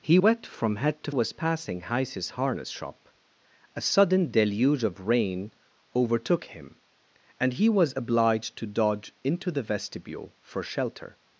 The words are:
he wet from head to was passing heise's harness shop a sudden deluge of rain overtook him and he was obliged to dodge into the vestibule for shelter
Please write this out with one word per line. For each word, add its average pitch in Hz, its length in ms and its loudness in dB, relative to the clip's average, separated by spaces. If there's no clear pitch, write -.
he 160 160 6
wet 220 300 4
from 107 300 -2
head 147 260 -2
to - 80 -6
was 135 240 -2
passing 160 480 -4
heise's 120 500 -4
harness 117 380 -4
shop - 400 -12
a 147 60 -6
sudden 185 500 2
deluge 113 540 2
of 92 220 -4
rain 104 460 0
overtook 117 500 0
him - 320 -18
and 127 140 2
he 190 160 4
was 190 260 4
obliged 113 640 2
to - 80 -4
dodge 107 480 -2
into 175 260 0
the 143 140 -2
vestibule - 760 -6
for - 220 -6
shelter - 560 -6